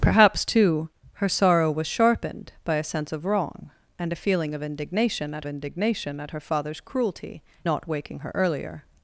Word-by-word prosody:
Perhaps, 210 -1 +7
too, 165 -8 +4 0.2
her 200 -1 -1
sorrow 170 -4 +5
was 155 +1 -1
sharpened 230 +2 +1
by 160 -2 +1
a 150 - -1
sense 155 -1 -4
of 155 -1 -5
wrong, 190 -6 -2 0.3
and 170 -1 -3
a 170 - -3
feeling 165 -6 0
of 150 - -6
indignation 150 +2 -2
at 150 -1 -8
indignation 145 +2 -3
at 145 - -9
her 155 - -6
father's 150 0 -3
cruelty 230 - -4 0.2
not 165 -1 -1
waking 150 -3 -5
her - - -8
earlier. 140 - -2
160 Hz, 175 wpm, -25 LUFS, 150-195 Hz, 0.3 s, Perhaps